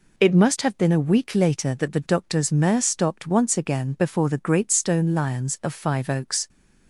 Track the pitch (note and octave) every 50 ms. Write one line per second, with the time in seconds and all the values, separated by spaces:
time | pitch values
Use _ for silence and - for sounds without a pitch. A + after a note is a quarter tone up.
0 | _ _ _ _ - F#3+ F3+ F3+ G3+ C4+ - - - C4+ - - F#3 E3 E3+ D#3+
1 | C#3+ D3 F#3 B3 C4 - - G3 F#3 E3 D3 - - C#3 B2+ C3 D3+ D3 - D#3
2 | C#3+ - F3 F3+ _ _ - D#3+ D3 - D#3 D3 D#3 F3+ G#3+ B3 B3 - - -
3 | F#3 D#3 - _ - D#3+ F3+ A3+ A#3+ A3+ - F#3 D#3 - C#3 C3 C3 C3+ C#3 -
4 | F3+ D#3 - E3+ D#3 D3 D3+ - - - D#3+ F3 A3+ - - - - - E3+ E3
5 | E3 E3 E3 E3 D3 C3+ B2+ B2 B2+ C#3 - - - - - - - D#3 C#3 C3
6 | C3 - C3+ C3+ C3 _ - - - _ _ _ _ _ _ _ _